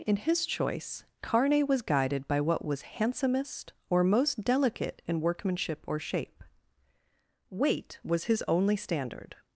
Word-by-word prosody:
In 210 - +3
his 330 +10 +1
choice - - -3 0.2
Carne 280 +5 +3
was 270 -2 +2
guided 140 - 0
by 145 0 +1
what 165 +3 0
was 145 -2 -2
handsomest 260 +4 -2 0.2
or 180 0 +4
most 225 +6 +3
delicate 250 +2 0
in 165 -2 -1
workmanship 170 -1 -2
or 150 - -2
shape. - - -5 1.1
Weight - - -1
was 170 0 0
his 225 -1 +2
only 195 +5 +3
standard. 150 - -4
200 Hz, 140 wpm, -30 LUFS, 165-255 Hz, 1.1 s, or